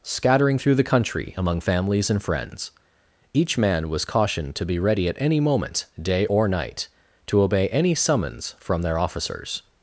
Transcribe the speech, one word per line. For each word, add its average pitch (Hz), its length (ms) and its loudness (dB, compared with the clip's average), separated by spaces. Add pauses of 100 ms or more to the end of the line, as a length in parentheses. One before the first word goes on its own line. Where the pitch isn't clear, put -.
Scattering 135 540 2
through 135 200 4
the 131 100 4
country - 520 0
among 87 220 0
families 98 540 0
and 104 120 2
friends, - 480 -4 (600)
each 165 240 0
man 90 320 2
was 78 160 -2
cautioned 87 500 0
to 92 100 -4
be 87 140 -2
ready 98 300 2
at - 100 -4
any 151 220 0
moment, 139 460 -2 (140)
day 92 260 0
or 104 240 2
night, 82 400 -4 (400)
to 101 140 4
obey 98 260 2
any 165 260 0
summons 85 640 -2
from 87 240 -2
their 80 160 0
officers. - 680 -6 (200)